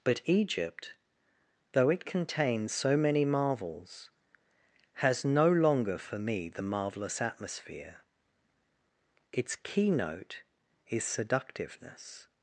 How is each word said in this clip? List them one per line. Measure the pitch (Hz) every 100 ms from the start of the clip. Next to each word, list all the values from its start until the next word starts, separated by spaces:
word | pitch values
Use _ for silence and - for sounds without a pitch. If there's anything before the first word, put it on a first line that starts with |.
But | - 120
Egypt, | - 190 202 - 85 - - - _ _ _ _ _ _ _
though | 135 127
it | 180
contains | - 185 170 - 139 113 107
so | - 135 143
many | 151 147
marvels, | 143 143 139 127 87 82 87 - - _ _ _ _ _ _ _ _
has | - 139 127
no | 143 143 160
longer | 175 156 139 104 87
for | - 104
me | 107 104 85
the | 82
marvellous | 98 101 98 101 101 -
atmosphere. | 117 - 101 - - 76 73 - _ _ _ _ _ _ _ _ _ _ _ _ _
Its | - 123 -
keynote | - - 208 156 82 85 - - - _ _ _ _
is | 113
seductiveness. | - - 110 131 - - 80 - - - - - - _